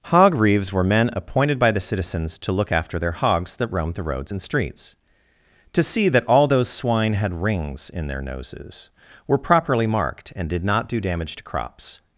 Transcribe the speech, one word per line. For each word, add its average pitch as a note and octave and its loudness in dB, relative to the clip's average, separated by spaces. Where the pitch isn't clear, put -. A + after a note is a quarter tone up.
Hog F3+ 6
reeves G2+ 4
were F#2+ 2
men G#2+ 4
appointed C3+ -2
by A#2+ 6
the G#2 0
citizens F2 -4
to - -4
look F#2+ 0
after E2 -2
their E2+ -2
hogs F2+ -2
that A#2 -2
roamed E2+ -4
the G2 -6
roads C#2 -6
and G2 -6
streets, - -6
to E3+ 4
see G3+ 2
that B2 4
all C#3 6
those C3 2
swine A2 0
had F#2+ -2
rings D#2+ -2
in D#2+ -6
their C#2 -6
noses, - -10
were C#3 2
properly C#3 0
marked, G#2+ -2
and E2 -4
did E2+ -2
not G#2 0
do A#2 -2
damage E2+ -4
to - -16
crops. - -10